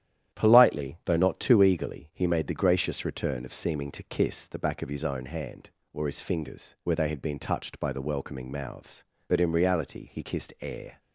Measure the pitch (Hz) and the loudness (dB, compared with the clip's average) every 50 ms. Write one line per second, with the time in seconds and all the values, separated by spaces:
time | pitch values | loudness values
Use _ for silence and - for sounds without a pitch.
0 | _ _ _ _ _ _ _ - - 107 113 123 123 98 - 73 69 67 78 - | _ _ _ _ _ _ _ 2 4 8 10 10 8 8 4 -2 -6 -6 -8 -6
1 | _ - 85 82 90 92 82 _ - - 123 104 98 98 92 80 76 52 50 50 | _ 0 2 4 4 2 2 _ 4 6 8 8 8 6 6 2 -2 -6 -6 -10
2 | 76 - _ - 92 87 85 82 78 67 82 - 98 92 90 90 - - 78 - | -14 -18 _ -2 0 2 2 0 0 -2 -2 2 2 2 4 2 0 -2 -4 -2
3 | - 82 73 - - 78 67 62 62 65 - - - 90 78 73 71 71 - - | -4 -4 -4 -2 -4 -2 -2 -4 -6 -6 -6 -2 -2 -2 -2 -2 -4 -6 -8 -10
4 | - _ - - 95 64 - - - - - - - 78 73 - - 67 71 69 | -12 _ 0 0 0 0 0 -6 -8 -8 -8 -2 -2 -2 -2 -2 -6 -6 -4 -4
5 | 76 73 69 65 64 65 80 82 73 58 50 50 - - _ _ _ _ - 73 | -2 -2 -2 -4 -6 -6 -6 -6 -6 -6 -10 -14 -20 -20 _ _ _ _ -6 -4
6 | 78 73 69 - - - 92 82 76 64 50 - - - - _ _ 87 82 78 | -2 -2 -2 -4 -4 -2 -2 -2 -2 -6 -10 -12 -14 -16 -16 _ _ -2 0 0
7 | 80 76 78 69 - 76 73 71 - - 95 - - - - - 78 69 65 67 | 0 -2 -2 -4 -4 -6 -6 -4 -2 -4 -2 -2 -4 -10 -8 -6 -6 -4 -4 -4
8 | 67 73 73 69 - - 73 65 64 64 69 71 69 58 50 50 - - - - | -4 -2 -4 -4 -4 -6 -8 -8 -8 -6 -6 -6 -6 -8 -10 -14 -14 -16 -18 -18
9 | - _ _ _ _ _ 90 82 87 85 82 82 90 92 92 82 73 - - - | -18 _ _ _ _ _ 2 2 2 2 2 2 4 4 2 0 -2 -6 -8 -14
10 | 55 - - - - - - 78 - - - _ - 71 64 55 50 50 - _ | -14 -10 -10 -10 -6 -4 -4 -6 -6 -8 -10 _ -8 -8 -8 -8 -12 -14 -16 _
11 | _ _ | _ _